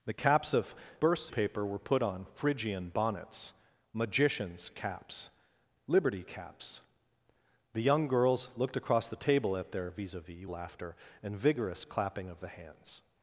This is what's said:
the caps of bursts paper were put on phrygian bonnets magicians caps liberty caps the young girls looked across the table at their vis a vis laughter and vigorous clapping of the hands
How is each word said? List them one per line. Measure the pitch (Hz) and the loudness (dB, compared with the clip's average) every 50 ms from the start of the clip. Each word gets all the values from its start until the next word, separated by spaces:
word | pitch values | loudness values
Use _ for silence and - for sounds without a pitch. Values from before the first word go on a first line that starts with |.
| _ | _
the | - 107 | -6 -6
caps | - - 143 143 151 - - - | 2 4 6 6 6 4 4 2
of | 123 101 - - - - - - - | 2 2 0 -12 -18 -20 -20 -2 2
bursts | - 160 175 - - | 4 4 4 2 -2
paper | - - 120 104 101 - 107 104 | -4 0 0 0 0 0 -2 -4
were | 101 101 98 | -2 -4 -6
put | - - 139 131 | 0 2 2 2
on | 120 101 92 92 95 - - | 2 0 -2 -6 -10 -12 -10
phrygian | - - 147 143 123 110 110 98 92 90 90 | -2 0 0 0 0 -2 -2 -2 -4 -6 -2
bonnets | 85 113 107 113 104 85 82 - - - - - - _ _ _ _ _ _ _ - | 0 0 2 2 0 -2 -8 -10 -12 -12 -12 -14 -16 _ _ _ _ _ _ _ -4
magicians | 110 117 107 - 131 143 143 - - 110 87 85 85 - - | -4 -2 0 2 4 4 4 2 -2 -6 -6 -6 -10 -12 -12
caps | - - - 101 92 - - - - - - - _ _ _ _ _ _ _ _ _ _ _ | -10 -6 -6 -6 -6 -6 -12 -12 -12 -12 -12 -14 _ _ _ _ _ _ _ _ _ _ _
liberty | - 156 190 160 135 101 92 87 | 2 2 4 4 4 -2 -2 -8
caps | - - 107 87 78 - _ - - - - - _ _ _ _ _ _ _ _ _ _ _ _ _ _ _ _ _ - | -10 -12 -12 -12 -12 -14 _ -14 -12 -12 -16 -18 _ _ _ _ _ _ _ _ _ _ _ _ _ _ _ _ _ -4
the | 110 113 | 2 4
young | 135 143 156 156 | 6 6 6 4
girls | 135 127 123 123 127 127 120 - - - | 2 4 4 6 6 4 2 0 -8 -2
looked | 117 123 127 - | -2 -2 0 0
across | 123 - - 123 113 - | -4 2 4 4 4 4
the | - 110 | 0 -10
table | - - 143 143 139 120 101 95 | -2 2 4 4 4 4 2 0
at | 92 90 - | -2 -4 -4
their | - 95 90 90 | -4 -4 -4 -4
vis | 87 104 101 90 95 | -6 -6 -8 -6 -8
a | 90 | -10
vis | 78 85 85 85 95 95 | -10 -12 -14 -12 -10 -8
laughter | 87 85 87 87 - - 92 85 - - - - - - | -8 -8 -8 -10 -10 -10 -10 -12 -12 -14 -20 -20 -20 -10
and | - 101 104 | -8 -8 -6
vigorous | 98 110 147 151 127 110 92 87 - - | 4 4 4 4 4 -2 -2 -4 -6 -10
clapping | - - - 101 98 - 101 92 92 | -4 -2 -2 -2 0 -2 -6 -8 -8
of | 87 82 | -8 -10
the | 90 | -10
hands | 87 - - 85 78 71 _ - - - - _ _ _ _ | -12 -12 -14 -16 -16 -18 _ -16 -16 -16 -16 _ _ _ _